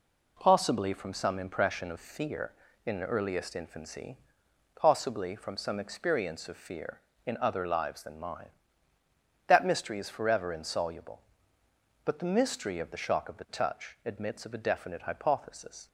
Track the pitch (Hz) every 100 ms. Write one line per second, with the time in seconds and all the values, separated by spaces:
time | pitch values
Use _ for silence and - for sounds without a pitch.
0 | _ _ _ - 190 185 - 110 98 95
1 | 95 95 101 95 95 - 98 - 90 82
2 | - - 151 101 - - - _ - 98
3 | 87 113 101 90 - 92 80 85 78 -
4 | - 131 _ _ _ _ _ - 160 139
5 | - 110 90 104 - 98 - 101 101 -
6 | 175 147 90 80 - 85 - 85 - -
7 | _ _ - 110 120 95 87 85 73 73
8 | - 78 85 78 - _ _ _ _ _
9 | _ _ _ _ - 175 185 170 - 104
10 | 95 - 110 110 87 80 80 101 85 82
11 | - 53 _ _ _ _ _ _ _ _
12 | - 151 175 202 262 - 104 87 80 -
13 | - 90 - 82 90 - 85 - - -
14 | 117 104 104 - 117 113 110 95 95 85
15 | - 85 156 139 - - - - -